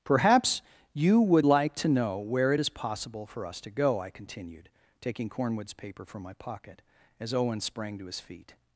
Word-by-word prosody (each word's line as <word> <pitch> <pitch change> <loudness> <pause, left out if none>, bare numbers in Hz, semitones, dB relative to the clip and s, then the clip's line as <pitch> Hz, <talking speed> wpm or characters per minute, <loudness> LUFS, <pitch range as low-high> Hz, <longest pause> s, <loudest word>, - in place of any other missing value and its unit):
"Perhaps 205 - +5 0.3
you 185 +10 +5
would 165 -9 +5
like 145 +1 +4
to 155 +2 -1
know 120 -9 +1
where 130 +6 0
it 145 - +2
is 150 -1 +1
possible 105 -4 -8
for - - -10
us 85 +1 -11
to 110 - -14
go," 135 0 +1
I 95 0 -10
continued, 90 -6 -15 0.3
taking 120 -2 -6
Cornwood's 110 -3 -5
paper 100 0 -15
from 105 -3 -14
my 90 +1 -14
pocket - - -14 0.4
as 115 +3 -7
Owen 120 -4 -1
sprang 105 0 -6
to 95 - -13
his 90 - -8
feet. - - -19
115 Hz, 190 wpm, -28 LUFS, 105-145 Hz, 0.4 s, Perhaps